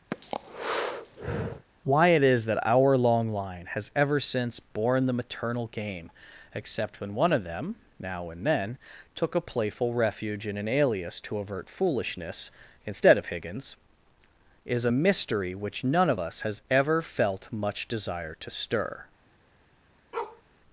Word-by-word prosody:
Why 150 +6 +7
it 160 -4 +7
is 125 -4 +5
that 105 - 0
our 135 +1 +7
long 115 -2 +3
line 95 -4 -6
has 105 -1 -4
ever 145 0 +4
since 125 -3 0
borne 125 +4 0
the 130 - +1
maternal 120 -1 -4
game 95 -7 -7 0.4
(except - - -3
when 100 0 -8
one 165 +8 +4
of 120 - +2
them 105 - -6 0.3
now 90 -2 -7
and 85 - -9
then 130 -5 +1 0.4
took 165 0 -2
a 175 - +3
playful 120 - -2
refuge 110 -2 -1
in 100 0 -4
an 105 +1 -4
alias 130 -8 +1
to 105 - -6
avert 100 -2 -7
foolishness), 180 -10 -1 0.4
instead - - +7
of - - -6
Higgins, - - -6 0.9
is 120 0 0
a - - +4
mystery 120 - +2
which 105 0 -6
none 175 +8 +4
of - - +2
us - - -3
has 110 -1 -3
ever 140 +5 +5
felt 95 -11 -1
much 105 -2 -3
desire 85 -8 -3
to - - -8
stir. - - -2
115 Hz, 140 wpm, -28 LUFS, 100-135 Hz, 0.9 s, Why